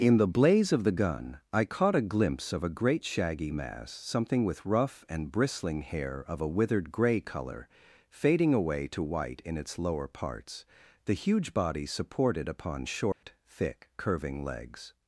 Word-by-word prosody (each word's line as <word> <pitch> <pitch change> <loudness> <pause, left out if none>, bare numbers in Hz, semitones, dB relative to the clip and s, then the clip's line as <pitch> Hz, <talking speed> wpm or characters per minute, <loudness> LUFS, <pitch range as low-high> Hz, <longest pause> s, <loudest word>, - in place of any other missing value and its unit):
In 120 -1 +9
the 105 -2 +6
blaze 170 - +6
of 155 - +3
the 105 -5 +3
gun 60 -6 -2
I 110 +2 +4
caught 190 - +3
a 110 -8 +2
glimpse 105 -11 +1
of - - -2
a 85 - 0
great 125 - +1
shaggy 80 -2 -2
mass, 70 -3 -7
something 120 +1 0
with 85 -6 -3
rough 115 +7 +1
and 80 -2 -5
bristling 95 - 0
hair 70 -2 -6
of - - -6
a 80 - -1
withered 100 -2 +1
grey 115 -1 +4
colour, 90 - -9 0.4
fading 160 0 +4
away 75 - +1
to - - -2
white - - -4
in 80 -1 -5
its 75 - -7
lower 80 -5 -2
parts, - - -9 0.4
the 105 - +2
huge 200 - +1
body 80 -5 0
supported - - -1
upon 65 -2 -6
short, - - -3
thick, - - -6
curving 70 -1 -3
legs. - - -10
90 Hz, 170 wpm, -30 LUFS, 75-120 Hz, 0.4 s, In